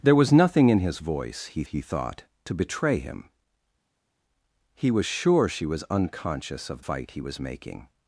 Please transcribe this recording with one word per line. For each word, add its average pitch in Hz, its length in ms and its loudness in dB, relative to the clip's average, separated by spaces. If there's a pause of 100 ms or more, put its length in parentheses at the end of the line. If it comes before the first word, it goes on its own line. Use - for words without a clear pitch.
There 143 120 8
was 143 180 6
nothing 156 360 6
in 107 100 6
his 90 180 -2
voice, 71 480 -8
he - 180 -8
he 73 180 -6
thought, 65 440 -8 (220)
to 110 80 -6
betray 101 440 -2
him. - 320 -12 (1400)
He 131 160 0
was 107 140 2
sure 175 420 2
she 80 200 -6
was 78 240 -4
unconscious 82 800 -4
of 67 120 -12
fight 67 320 -8
he 73 100 -10
was 69 180 -10
making. 64 500 -12 (180)